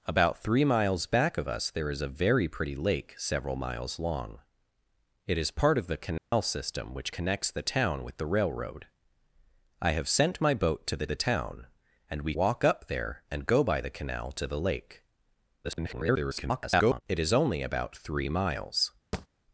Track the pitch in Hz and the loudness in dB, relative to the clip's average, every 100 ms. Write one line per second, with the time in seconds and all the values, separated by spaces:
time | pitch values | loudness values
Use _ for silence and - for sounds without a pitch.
0 | - 90 85 - 107 120 147 117 101 92 | 2 4 4 2 0 4 4 4 4 0
1 | - 120 156 - 67 58 - - 76 69 | 2 2 2 -2 -4 -4 -4 -2 -2 -2
2 | 69 71 92 127 82 - 76 69 90 78 | -4 2 4 4 2 -2 -4 -2 0 0
3 | - - - 76 67 65 64 58 62 - | -4 -10 -2 -2 -2 -4 -4 -4 -6 -4
4 | 82 73 57 52 _ _ _ _ _ _ | -2 -2 -6 -12 _ _ _ _ _ _
5 | _ _ - 82 76 - 147 147 87 78 | _ _ -2 -2 0 2 4 4 0 -6
6 | - 80 _ 117 - 71 - 67 55 65 | -2 -6 _ 0 0 -4 -6 -6 -6 -8
7 | - - 85 98 - - - 135 110 69 | -8 -4 -2 0 -2 -4 -2 0 0 -2
8 | 62 - 78 101 92 60 60 60 - _ | -6 -6 0 2 2 -2 -6 -10 -18 _
9 | _ _ _ _ _ _ _ _ 85 80 | _ _ _ _ _ _ _ _ 2 2
10 | 71 - 160 180 156 123 82 76 - 76 | 0 2 2 2 0 4 2 0 -4 -4
11 | 78 76 - 101 57 50 - _ _ _ | -4 -2 0 0 -2 -10 -16 _ _ _
12 | _ 78 76 73 98 120 147 - - 65 | _ -6 -2 2 2 4 2 2 -4 -4
13 | 55 - _ 73 69 123 127 71 67 - | -4 -10 _ -6 2 2 4 0 -2 -6
14 | 69 60 60 - 69 73 90 65 _ - | -6 -4 -6 -6 -4 0 0 -2 _ -20
15 | _ _ _ _ _ _ - - 80 - | _ _ _ _ _ _ -8 -6 -6 -2
16 | 80 127 69 - 69 127 - 90 107 127 | 0 0 0 -4 -4 -4 0 4 4 2
17 | - 85 80 120 156 78 65 64 62 - | -2 0 4 4 4 0 0 -2 -4 -8
18 | - 71 69 85 95 104 - - - _ | -4 -2 0 0 0 -2 -4 -2 -2 _
19 | _ - - _ _ | _ -10 -10 _ _